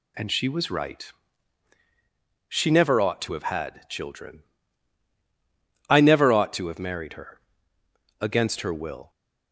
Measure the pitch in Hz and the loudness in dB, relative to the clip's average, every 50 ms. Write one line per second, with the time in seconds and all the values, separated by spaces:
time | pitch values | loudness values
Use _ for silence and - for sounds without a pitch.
0 | _ _ _ - 110 104 - - - 131 139 170 165 - 92 80 71 69 - _ | _ _ _ -10 -6 -4 -4 -2 -2 -4 -4 -4 -6 -4 -4 -6 -6 -8 -10 _
1 | - - _ _ _ _ _ _ _ _ _ _ _ _ _ _ _ _ _ _ | -20 -20 _ _ _ _ _ _ _ _ _ _ _ _ _ _ _ _ _ _
2 | _ _ _ _ _ _ _ _ _ _ - - - 160 156 165 170 143 131 113 | _ _ _ _ _ _ _ _ _ _ -6 -4 0 4 4 4 6 4 4 2
3 | 101 92 85 - - - 87 78 - - 95 87 76 65 - - _ _ - - | 2 2 0 -4 -8 -8 -8 -6 -6 -6 -6 -4 -6 -8 -12 -18 _ _ -10 -10
4 | 78 71 69 - - 67 - 78 _ _ _ _ _ _ _ _ _ _ _ _ | -10 -10 -10 -14 -18 -18 -18 -20 _ _ _ _ _ _ _ _ _ _ _ _
5 | _ _ _ _ _ _ _ _ _ _ _ _ _ _ _ _ _ - 139 147 | _ _ _ _ _ _ _ _ _ _ _ _ _ _ _ _ _ 4 6 6
6 | 147 151 156 143 147 131 113 107 101 - - - 92 85 82 - 92 92 90 85 | 8 8 6 6 6 6 6 4 2 0 -4 -8 -8 -8 -8 -6 -6 -6 -6 -6
7 | 80 73 - - 76 - - _ _ _ _ _ _ _ _ _ _ _ _ _ | -8 -10 -12 -16 -16 -18 -20 _ _ _ _ _ _ _ _ _ _ _ _ _
8 | _ _ _ _ 120 110 107 117 117 110 - - - 98 85 78 78 78 67 64 | _ _ _ _ -6 0 0 0 0 0 -4 -6 -6 -6 -6 -6 -8 -10 -10 -12
9 | - _ _ _ _ _ _ _ _ _ | -16 _ _ _ _ _ _ _ _ _